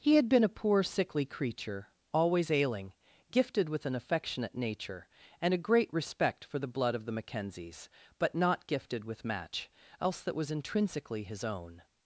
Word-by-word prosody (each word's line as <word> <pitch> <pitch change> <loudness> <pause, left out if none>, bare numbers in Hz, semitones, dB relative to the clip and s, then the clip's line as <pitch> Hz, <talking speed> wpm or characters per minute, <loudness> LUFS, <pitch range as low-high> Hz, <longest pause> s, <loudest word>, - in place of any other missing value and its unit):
He 300 +1 +8
had 300 -5 +7
been 250 -1 +8
a 215 - +6
poor 205 0 +4
sickly 180 -6 0
creature, 110 -7 -5 0.2
always 170 +1 +4
ailing, 120 -11 +1 0.4
gifted 220 -8 +3
with 155 -1 -3
an 135 - -1
affectionate 125 -2 -2
nature, 115 -4 -5 0.3
and 175 +1 +3
a 180 - +3
great 225 0 +4
respect 165 -2 0
for 145 - -5
the 140 - -3
blood 125 -2 0
of 110 -2 -6
the 115 - -5
Mackenzies, 100 -6 -7 0.3
but - - +1
not 180 +2 +2
gifted 125 -6 -3
with 115 -1 -8
match 100 -7 -4 0.3
else 185 0 0
that - - -3
was 155 -1 -2
intrinsically 150 - -2
his 105 0 -9
own. 85 -6 -6
140 Hz, 175 wpm, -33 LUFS, 110-175 Hz, 0.4 s, He